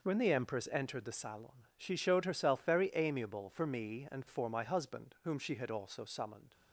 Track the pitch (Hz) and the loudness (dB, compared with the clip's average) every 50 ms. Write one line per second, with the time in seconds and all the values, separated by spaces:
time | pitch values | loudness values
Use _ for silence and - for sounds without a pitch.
0 | _ 190 190 220 254 202 151 131 123 - 139 123 - - - 143 135 123 - 127 | _ 2 2 4 6 6 6 4 4 0 -2 -4 -2 -2 -2 -2 -2 -2 -6 -6
1 | 107 120 113 - - 113 107 107 113 123 - 127 113 _ _ _ - - 185 160 | -6 -6 -8 -6 -8 -8 -8 -10 -12 -16 -18 -20 -20 _ _ _ -4 -4 -2 0
2 | - 190 180 185 180 185 165 - - 147 131 - - - 165 175 196 185 - 165 | 4 6 6 6 4 2 -2 4 4 4 4 4 4 4 4 4 4 2 2 2
3 | 160 156 143 131 113 101 107 104 101 98 - - 165 151 131 120 110 107 113 123 | 2 2 2 0 -2 -2 -4 -8 -8 -8 -4 -2 -2 0 0 -2 -2 -4 -6 -8
4 | 139 - - 135 131 - - - 123 113 113 113 117 117 180 180 143 - - 117 | -8 -8 -8 -8 -10 -6 -4 -2 -2 0 0 -2 -2 0 -2 -2 -2 -2 -8 -10
5 | 113 113 - _ _ 127 135 135 - - 143 104 123 113 110 107 98 - - - | -10 -14 -20 _ _ -4 -4 -4 -2 -4 -4 -4 -2 -4 -4 -4 -4 -8 -10 -12
6 | 110 - - - 117 107 107 101 - - - _ _ _ | -10 -10 -6 -6 -6 -6 -8 -16 -20 -20 -20 _ _ _